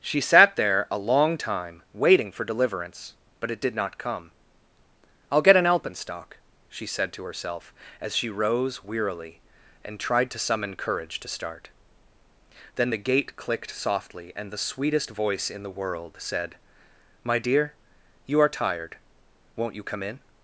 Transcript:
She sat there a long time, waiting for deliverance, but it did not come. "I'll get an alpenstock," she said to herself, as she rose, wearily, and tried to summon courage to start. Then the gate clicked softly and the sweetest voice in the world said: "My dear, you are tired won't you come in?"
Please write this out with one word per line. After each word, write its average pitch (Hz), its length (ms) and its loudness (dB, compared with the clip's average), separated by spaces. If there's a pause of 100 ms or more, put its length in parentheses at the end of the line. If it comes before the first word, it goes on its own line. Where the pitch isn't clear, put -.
She - 180 -2
sat 185 360 8
there 101 340 2
a 101 80 -2
long 139 400 4
time, 87 460 -6 (100)
waiting 127 380 4
for 120 120 -8
deliverance, 104 680 -4 (260)
but 117 120 -4
it 110 100 -6
did 120 140 0
not 101 240 -2
come. 92 320 -6 (1000)
"I'll 143 120 6
get 190 120 10
an 180 120 6
alpenstock," 90 720 -4 (300)
she - 200 -10
said 95 260 -4
to 95 100 -10
herself, 87 480 -8 (300)
as - 140 -6
she - 120 0
rose, 113 560 0
wearily, 98 580 -6 (420)
and 104 160 -10
tried 123 320 2
to 117 80 -10
summon 104 360 -2
courage 85 440 -6
to - 80 -12
start. - 420 -10 (1040)
Then 123 140 2
the 107 160 -4
gate 131 320 0
clicked - 400 -6
softly 90 600 -6
and 101 160 -8
the 104 120 -6
sweetest 147 460 -2
voice 104 400 -2
in 101 140 -10
the 95 140 -8
world 87 400 -4
said: 87 380 -6 (680)
"My 120 160 0
dear, 139 380 2 (480)
you 147 160 2
are 147 100 8
tired 87 460 -4 (640)
won't 113 180 -2
you 104 80 -10
come 101 180 -6
in?" 107 180 -8 (240)